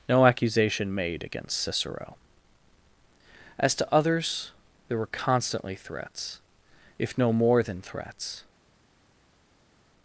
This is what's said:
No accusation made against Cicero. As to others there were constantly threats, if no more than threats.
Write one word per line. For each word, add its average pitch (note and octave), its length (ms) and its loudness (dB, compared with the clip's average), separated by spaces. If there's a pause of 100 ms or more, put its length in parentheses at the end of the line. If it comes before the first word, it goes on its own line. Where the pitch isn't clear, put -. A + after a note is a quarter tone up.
No B2+ 180 6
accusation A2 680 2
made E2+ 300 -4
against - 400 -8
Cicero. - 520 -6 (1400)
As C3+ 180 2
to - 160 0
others E3 600 0 (360)
there A#2 100 -2
were A2 100 -4
constantly A#2+ 680 -2
threats, - 640 -12 (600)
if A2+ 200 -2
no B2 140 4
more A#2 300 4
than F#2+ 220 -6
threats. - 680 -12 (1600)